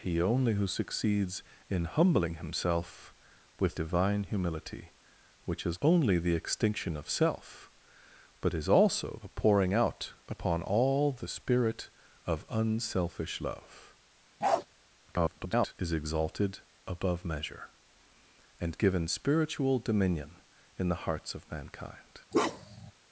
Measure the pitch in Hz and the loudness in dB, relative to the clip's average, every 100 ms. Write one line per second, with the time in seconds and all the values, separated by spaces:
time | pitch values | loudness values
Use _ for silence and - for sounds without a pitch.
0 | 95 82 90 131 127 104 98 - 104 - | 0 2 2 4 2 2 0 -2 -4 -2
1 | 107 104 92 - - - - 92 85 - | 0 0 0 -6 -12 -20 -4 -2 0 2
2 | 185 135 82 78 80 - 87 85 85 - | 4 4 2 -4 -8 -2 0 0 -2 -14
3 | - - - - _ - 90 - 82 87 | -20 -20 -20 -20 _ -2 -2 0 0 2
4 | 98 104 98 104 87 80 - - - _ | 2 0 -2 -2 -2 -4 -8 -12 -14 _
5 | _ - _ _ - 85 90 85 151 175 | _ -20 _ _ -6 -2 -2 0 2 4
6 | 127 87 87 82 - - 107 107 - 76 | 4 2 2 0 -2 0 0 0 -4 -6
7 | - - 160 - - - - - - - | -6 0 0 0 -12 -20 -20 -20 -20 -20
8 | - - - _ 90 85 78 123 208 - | -20 -20 -20 _ -2 -2 4 6 6 2
9 | - - - - 110 101 92 104 101 - | -6 -10 -12 2 4 6 4 2 0 -2
10 | - - - - 92 85 85 104 131 135 | -12 -12 -12 -4 0 0 0 2 2 2
11 | 147 127 - - - 127 117 113 - _ | 0 -2 -10 -8 0 2 2 -2 -12 _
12 | - - - 80 - 110 113 110 - 95 | -20 -10 -4 -4 -2 0 2 0 -2 -2
13 | 85 - 85 - 71 - - - - - | -2 -2 -6 -4 -6 -6 -14 -20 -20 -20
14 | _ _ _ _ - - - _ _ _ | _ _ _ _ 0 0 -2 _ _ _
15 | - - 82 - 92 120 107 - 87 80 | -8 -2 -2 -2 -2 0 0 -2 -2 -2
16 | 76 80 80 - 101 95 - _ - 87 | 0 0 -2 0 -2 -2 -20 _ -10 -4
17 | 92 87 85 78 - - - _ _ _ | -2 -2 -2 -4 -6 -10 -16 _ _ _
18 | _ _ - _ _ _ 85 - 104 90 | _ _ -20 _ _ _ -4 2 2 2
19 | 82 - - 160 156 - 135 131 113 107 | -2 -2 0 0 0 0 0 0 2 2
20 | 95 82 73 87 _ - _ - 90 87 | 4 2 -4 -16 _ -20 _ -4 -2 0
21 | - 78 - - - 76 71 - - - | -2 -4 -6 -14 -10 -10 -10 -12 -14 -14
22 | - - - - - - - - - _ | -20 -20 -2 0 0 -6 -18 -18 -20 _
23 | _ | _